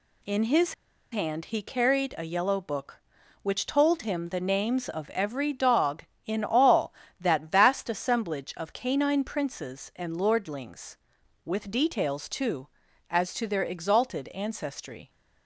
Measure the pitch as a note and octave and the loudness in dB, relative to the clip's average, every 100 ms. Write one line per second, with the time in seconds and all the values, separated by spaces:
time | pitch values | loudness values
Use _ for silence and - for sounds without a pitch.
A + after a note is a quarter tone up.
0 | _ _ - G3+ A3+ D#4 F4 - _ _ | _ _ -4 -2 4 4 2 -2 _ _
1 | _ A3+ D#3+ D#3 - A3 G3 B3+ A#3+ C#4 | _ -4 -2 -4 -4 -6 -4 0 2 2
2 | C4+ - E3 F3 F#3 G3 F#3 C#3+ - - | -2 -6 -4 -2 0 -2 -2 -6 -6 -20
3 | _ _ _ _ G3+ G3 - C#4+ D#4 E4 | _ _ _ _ -2 -2 0 4 4 4
4 | A3 F3 E3+ F3+ F#3 G3 G#3+ B3+ - D#3+ | -2 -4 -2 -2 0 0 0 -2 -2 -8
5 | D3 - G#3 B3 D4 C4 C4 A3+ D3 D#3 | -6 -4 -2 -2 -4 0 2 4 2 -2
6 | - _ - A3 G#3+ A#3+ C4+ E3 - - | -14 _ -6 -4 2 4 6 6 4 -12
7 | - _ F3 D#3 D#3+ F#3+ A3+ C4+ - G#3+ | -20 _ 2 2 4 6 6 6 -6 -4
8 | - A#3+ F#3 C#3+ C3+ - E3 - B3+ C#4 | 0 0 0 -4 -6 -10 -10 -6 -2 0
9 | C#4+ C#4+ C4 D4+ C#4 - C3+ C3+ - - | 2 2 0 -2 -4 -4 -10 -10 -16 -8
10 | E3+ E3 G3+ A3+ F#3 C#3+ A#2 - - - | -6 0 2 2 -2 -8 -8 -14 -18 -20
11 | _ _ _ _ - G3 G3+ A3+ D#4+ A3+ | _ _ _ _ -4 -4 -2 0 0 2
12 | D3+ C#3+ - - C4 C#3+ C3+ _ _ _ | 0 -2 -6 -2 -2 -2 -8 _ _ _
13 | _ F3 F3+ - A3 G3 F#3 F3 E3 G#3+ | _ 0 0 -4 -2 -2 -2 -4 2 2
14 | B3+ E3 C3+ F#3 G#3 G#3+ C#3+ - - G#2+ | 2 -4 -8 -6 -6 -6 -8 -8 -14 -16
15 | - _ _ _ | -16 _ _ _